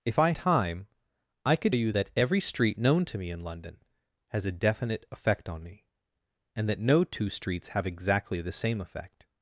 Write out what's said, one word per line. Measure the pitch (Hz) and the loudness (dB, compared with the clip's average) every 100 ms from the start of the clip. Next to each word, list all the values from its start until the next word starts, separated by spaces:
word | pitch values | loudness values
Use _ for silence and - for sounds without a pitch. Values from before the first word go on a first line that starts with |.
If | - 139 | 0 2
I | 160 | 2
time, | 165 185 156 90 85 101 _ _ _ _ _ 131 | 2 2 2 2 -4 -12 _ _ _ _ _ 0
I | 165 | 2
could | 214 | 2
you | 127 113 | 2 2
that | 101 98 - | 2 0 0
every | 127 196 | 2 0
street | - - 113 104 | -2 0 0 4
known | 123 156 - | 2 4 0
to | 104 | -4
me | 87 | -6
in | 85 | -6
London | 85 82 85 - _ _ _ _ _ | -8 -8 -12 -16 _ _ _ _ _
has | 110 98 | -2 -2
a | |
definite | 90 107 110 117 110 - | 2 0 2 -4 -6 -8
effect | - - 101 - | -2 0 0 -2
on | 80 | -10
me, | 82 98 _ _ _ _ _ _ _ - | -12 -18 _ _ _ _ _ _ _ -4
and | 107 | -2
that | 101 | 0
no | 113 156 | 2 2
two | 180 - 104 | 2 -2 -6
streets | - - 87 - | -4 -4 -6 -2
have | 104 92 | -2 -2
exactly | 87 92 101 - 87 | -4 0 0 0 -6
the | 85 | -6
same | - 117 113 | -4 -4 -4
effect. | 92 - - _ _ _ | -6 -12 -14 _ _ _